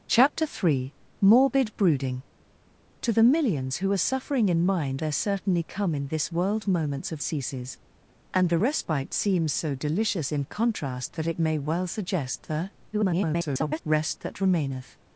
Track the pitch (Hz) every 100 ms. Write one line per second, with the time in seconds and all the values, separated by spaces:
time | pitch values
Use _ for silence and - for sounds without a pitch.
0 | - - 269 - 311 - 175 135 131 _
1 | - _ 196 233 269 269 240 - 190 139
2 | 131 127 - _ _ _ _ _ _ _
3 | - 220 226 320 277 147 131 - 190 196
4 | - 262 - 269 202 165 175 185 139 135
5 | 156 151 208 196 - 175 165 - 196 147
6 | 139 156 - 165 185 214 208 180 147 139
7 | - 151 - 151 - 131 123 - - _
8 | _ _ _ 185 180 170 220 302 - 147
9 | 156 - 208 185 160 - 156 135 147 170
10 | 220 185 143 147 139 - 240 208 139 127
11 | - - 160 165 160 156 143 170 185 -
12 | 180 170 131 - - 156 190 - - 214
13 | 196 170 165 165 156 135 156 320 151 151
14 | 156 - - - 190 175 139 131 - -
15 | _